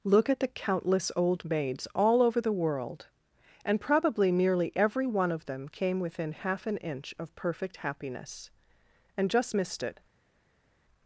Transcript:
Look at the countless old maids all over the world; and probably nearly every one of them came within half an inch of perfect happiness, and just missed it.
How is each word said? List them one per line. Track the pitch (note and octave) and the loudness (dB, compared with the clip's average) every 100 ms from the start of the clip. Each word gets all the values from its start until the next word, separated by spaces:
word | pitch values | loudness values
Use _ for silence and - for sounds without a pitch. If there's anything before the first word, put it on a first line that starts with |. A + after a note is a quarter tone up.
Look | G3+ G3+ A3+ | 6 4 6
at | C4+ | 0
the | B3+ | 0
countless | - - F#3 F3 F#3 - | -4 -2 0 2 0 0
old | - F3 F3+ | 0 2 0
maids | D#3 D#3 C3+ C3 - | 0 -2 0 -4 -6
all | - G#3 B3 | 0 4 6
over | A#3+ A#3 | 4 2
the | A3+ | -2
world; | G3+ E3 C#3 B2 D3 - _ _ _ _ _ - | 0 0 0 -6 -10 -18 _ _ _ _ _ -2
and | G#3 | -2
probably | - D4 D#4+ G#3+ F#3+ | 2 2 2 2 2
nearly | F3+ F#3 F#3 E3+ | 4 4 2 0
every | - G#3+ C4 C4 | 2 0 0 -2
one | G#3+ F3+ | 0 0
of | E3 | -2
them | - C3 C#3+ | -6 -8 -10
came | - F#3 F#3 | -4 -2 0
within | F3 - D#3+ | -4 -4 -8
half | D3+ F#3+ F#3+ A3+ | -6 -6 -4 -4
an | G#3 | -6
inch | E3+ C3+ - - | -6 -8 -10 -12
of | E3 - | -12 -4
perfect | F3 D#3+ F#3 - | -4 -4 -8 -6
happiness, | D3+ C#3+ C#3 B2 - - - _ _ _ _ _ _ - | -8 -6 -8 -10 -12 -16 -18 _ _ _ _ _ _ -4
and | F#3+ | 0
just | A#3 A#3+ | 0 0
missed | G3+ F3+ - | -2 -4 -6
it. | A#2 - _ _ _ _ _ _ _ _ _ _ | -8 -8 _ _ _ _ _ _ _ _ _ _